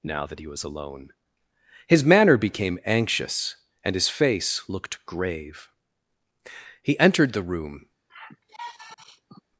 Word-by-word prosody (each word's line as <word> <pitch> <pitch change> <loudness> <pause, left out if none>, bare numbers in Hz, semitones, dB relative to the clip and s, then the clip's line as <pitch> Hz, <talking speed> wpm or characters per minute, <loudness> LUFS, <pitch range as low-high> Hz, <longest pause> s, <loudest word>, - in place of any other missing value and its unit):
Now 75 -2 -6
that - - -15
he 80 - -15
was 75 -1 -8
alone, 70 -2 -13 0.8
his 170 -3 +5
manner 185 +6 +7
became 100 -5 -3
anxious, 110 -1 -1 0.3
and 100 - -2
his 95 -1 +3
face - - 0
looked - - -10
grave. 85 -4 -9 1.1
He 145 - -2
entered 160 -7 +5
the 105 - -4
room. 75 -5 -9
90 Hz, 115 wpm, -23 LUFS, 75-115 Hz, 1.1 s, manner